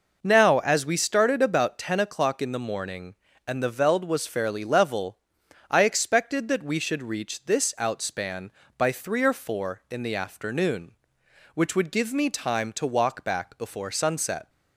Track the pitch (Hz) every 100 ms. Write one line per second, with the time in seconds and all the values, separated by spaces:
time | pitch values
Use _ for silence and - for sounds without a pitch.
0 | _ _ 190 220 214 135 - 151 135 170
1 | - 208 220 262 254 165 120 - - 185
2 | 208 - 135 131 131 123 120 101 95 92
3 | 90 - _ _ - 127 127 117 147 180
4 | 180 156 - 120 110 107 107 160 175 113
5 | 92 - _ _ _ - _ 160 214 -
6 | - 226 - 277 226 262 147 156 - 156
7 | 120 107 107 - 151 196 - - 113 110
8 | - - 98 92 95 _ _ - 127 127
9 | - 233 262 247 - 104 95 92 _ 123
10 | 120 104 95 - 107 131 180 104 85 _
11 | _ _ _ _ _ - 165 190 165 214
12 | 226 269 285 - 127 113 110 - 143 120
13 | 120 - - 92 - - 113 107 98 -
14 | 156 160 - 85 - _ _